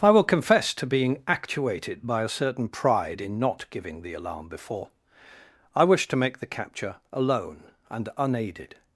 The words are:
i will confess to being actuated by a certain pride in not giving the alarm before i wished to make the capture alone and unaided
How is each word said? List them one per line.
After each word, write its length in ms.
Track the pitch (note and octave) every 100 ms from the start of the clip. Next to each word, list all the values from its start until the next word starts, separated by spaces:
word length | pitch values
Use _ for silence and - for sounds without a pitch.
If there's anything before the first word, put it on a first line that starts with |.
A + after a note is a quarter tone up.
i 60 | G#3
will 140 | G#3+
confess 500 | - F3 - A3 -
to 140 | - C3
being 340 | C3+ B2+ C3+ -
actuated 800 | - - - C3 F2+ - F#2+ A#2
by 160 | A#2
a 60 | A2
certain 400 | - C3+ B2+ A2+
pride 520 | - C#3 A2 E2 F#2
in 160 | G2 G#2+
not 320 | B2+ F#2+ -
giving 320 | G#2 E2+ D#2+
the 140 | F2
alarm 340 | D#2+ E2+ E2 D#2+
before 400 | E2 - G2+ - _ _ _ - - - _ _
i 80 | -
wished 260 | F3 F#3+ -
to 60 |
make 240 | C3 B2+ -
the 80 | -
capture 480 | - - - G2 F#2+ _
alone 520 | - C3 B2 E2 D#2 - _ _
and 220 | A#2 G#2+ -
unaided 600 | C#3 A#2+ G#2+ E2+ D2 - _